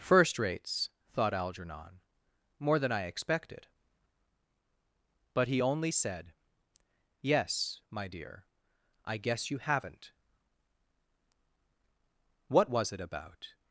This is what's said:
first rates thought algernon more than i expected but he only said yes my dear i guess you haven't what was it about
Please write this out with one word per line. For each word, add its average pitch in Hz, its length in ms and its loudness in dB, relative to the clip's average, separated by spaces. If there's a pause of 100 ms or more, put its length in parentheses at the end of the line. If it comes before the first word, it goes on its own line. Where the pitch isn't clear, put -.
first - 380 6
rates - 500 -4 (220)
thought 107 220 0
algernon 90 680 -8 (580)
more 147 220 2
than 135 100 0
i 104 140 0
expected - 640 -6 (1700)
but 127 140 2
he 127 140 2
only 151 300 0
said 90 420 -4 (880)
yes - 600 -2 (100)
my 104 160 -6
dear - 400 -12 (580)
i 110 120 -4
guess 117 340 -2
you 139 80 -4
haven't - 540 -4 (2250)
what 156 240 6
was 117 240 0
it - 80 -8
about 80 480 -10 (220)